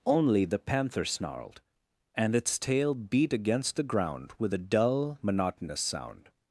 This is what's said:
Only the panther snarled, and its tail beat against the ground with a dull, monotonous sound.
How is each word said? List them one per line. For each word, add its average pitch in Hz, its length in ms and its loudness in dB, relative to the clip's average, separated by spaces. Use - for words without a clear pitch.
Only 127 400 6
the 95 140 -2
panther 135 460 -2
snarled, 64 560 -8
and 110 200 0
its - 240 -2
tail 139 360 0
beat 127 380 0
against 113 440 0
the - 60 0
ground 78 560 -2
with 101 160 0
a 95 60 -2
dull, 127 640 0
monotonous 92 600 -2
sound. 58 480 -8